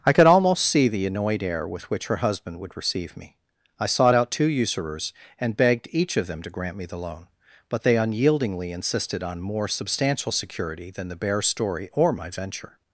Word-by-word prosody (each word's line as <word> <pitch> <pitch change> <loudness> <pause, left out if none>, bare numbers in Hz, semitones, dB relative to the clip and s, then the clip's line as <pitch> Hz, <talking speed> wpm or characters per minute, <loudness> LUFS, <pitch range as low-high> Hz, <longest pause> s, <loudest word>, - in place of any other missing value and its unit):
I 140 - +6
could 170 +3 +9
almost 185 +2 +7
see 140 -5 +5
the 105 -4 -2
annoyed 105 +2 -2
air 85 -4 -3
with - - -10
which - - -3
her - - -1
husband 90 -4 -3
would 95 -1 -13
receive 85 -6 -3
me - - -17 0.4
I - - -1
sought 125 -1 +5
out 120 0 +3
two 155 0 +2
usurers 95 - -2 0.2
and 115 -3 -3
begged 120 -2 +3
each 170 +2 0
of - - +1
them 85 -2 -9
to - - -10
grant 90 0 -7
me 95 - -9
the 90 0 -10
loan, 85 0 -10 0.4
but - - -4
they 120 -2 +5
unyieldingly 110 -5 +1
insisted 90 +1 -3
on 90 -1 -7
more 105 +2 -4
substantial 135 +7 -1
security 85 +2 -4
than 95 -1 -9
the 90 - -9
bare 100 +4 -2
story - - 0
or - - +4
my 85 - -7
venture. 95 +1 -9
100 Hz, 205 wpm, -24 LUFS, 90-125 Hz, 0.4 s, could